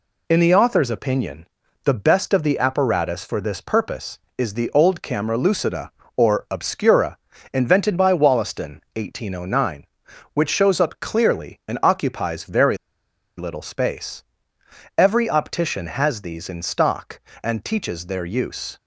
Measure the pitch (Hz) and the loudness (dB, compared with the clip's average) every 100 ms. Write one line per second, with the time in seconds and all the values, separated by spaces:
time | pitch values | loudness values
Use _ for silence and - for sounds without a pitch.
0 | _ _ _ 165 170 185 233 185 120 110 | _ _ _ 2 6 6 4 2 0 -2
1 | 135 131 87 76 85 _ _ _ - 120 | -2 -2 -2 -8 -18 _ _ _ 0 2
2 | 147 190 - 185 151 143 127 139 131 92 | 4 2 2 0 2 0 0 2 2 2
3 | 82 87 - 110 101 98 - 220 220 73 | 0 -4 -4 -4 -4 -6 0 0 0 -10
4 | - - _ - 117 104 117 143 175 180 | -10 -16 _ -6 -4 -2 0 4 4 2
5 | - 113 110 117 160 208 113 87 73 _ | -6 -4 -2 0 0 0 -2 -4 -10 _
6 | _ - 113 104 - 95 - - 214 165 | _ 2 2 2 -2 -8 -8 0 2 4
7 | 80 - _ - - 131 123 190 208 180 | 2 -4 _ -20 -6 -2 2 2 2 2
8 | 185 175 143 123 101 - 78 78 _ 113 | 2 4 4 4 -2 -6 -10 -10 _ -8
9 | 107 - 107 90 90 123 113 73 - _ | -8 -8 -8 -6 -2 -2 -2 -6 -18 _
10 | _ - - - 151 - 196 185 175 - | _ -20 -6 -2 -2 2 2 4 0 -2
11 | - 220 226 95 76 - - 120 165 185 | -4 0 2 0 -6 -14 -8 0 2 2
12 | 135 - 87 82 - 98 135 101 _ _ | -2 -2 -4 -6 -2 2 2 0 _ _
13 | _ _ _ - 87 78 - - 127 71 | _ _ _ -10 -8 -8 -10 -4 -2 -4
14 | - - _ _ _ _ _ - - - | -12 -16 _ _ _ _ _ -20 -6 2
15 | 190 226 226 151 - - 170 98 85 98 | 4 4 2 0 -2 -4 -4 -4 -6 -2
16 | 151 110 87 82 - 87 - - 151 85 | -2 -2 -8 -8 -8 -8 -6 0 0 0
17 | - - _ - 113 113 - 220 - 87 | -8 -20 _ -8 -4 -4 -4 -4 -4 -8
18 | 90 95 87 117 80 - - - | -4 -4 -2 -2 -4 -6 -14 -14